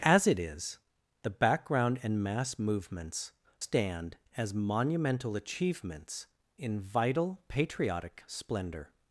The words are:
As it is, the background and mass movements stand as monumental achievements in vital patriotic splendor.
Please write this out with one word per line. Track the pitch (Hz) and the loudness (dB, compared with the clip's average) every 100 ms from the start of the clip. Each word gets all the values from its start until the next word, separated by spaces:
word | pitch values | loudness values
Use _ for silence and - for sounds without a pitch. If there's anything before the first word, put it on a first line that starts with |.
As | 156 190 | 8 6
it | 208 98 | 6 2
is, | 85 76 - - _ _ _ _ | 0 -6 -10 -12 _ _ _ _
the | - | -8
background | 98 113 151 - 139 120 127 | 2 4 4 2 2 4 2
and | 110 107 | 0 0
mass | 98 110 131 - | 0 0 -4 -2
movements | 107 104 - 90 80 - - _ _ _ | 0 0 -2 -10 -8 -8 -10 _ _ _
stand | - 135 98 85 85 - _ - | -2 0 0 -4 -8 -12 _ -6
as | 110 | -4
monumental | 104 101 107 135 170 147 127 120 104 | -2 0 0 0 0 0 -2 -2 -6
achievements | - - 185 170 92 80 - - - _ _ - | -6 -2 -2 -2 -8 -10 -12 -14 -14 _ _ -10
in | 123 104 | -6 -6
vital | 98 117 120 135 175 190 _ | -2 2 2 2 -2 -4 _
patriotic | 135 160 - 127 87 87 - - | -2 -2 0 -2 -2 -6 -16 -14
splendor. | - - 107 90 82 - _ _ | -14 -4 -4 -4 -8 -14 _ _